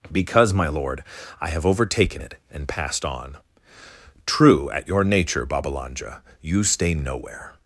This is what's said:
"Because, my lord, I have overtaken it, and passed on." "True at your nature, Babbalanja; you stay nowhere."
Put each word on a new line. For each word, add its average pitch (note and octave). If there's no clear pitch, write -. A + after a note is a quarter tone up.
"Because, F#2+
my F#2
lord, C#2
I E2
have D#2+
overtaken F#2+
it, -
and D2
passed -
on." C2+
"True D#2+
at -
your G2
nature, F#2+
Babbalanja; C2+
you F2+
stay F2
nowhere." C2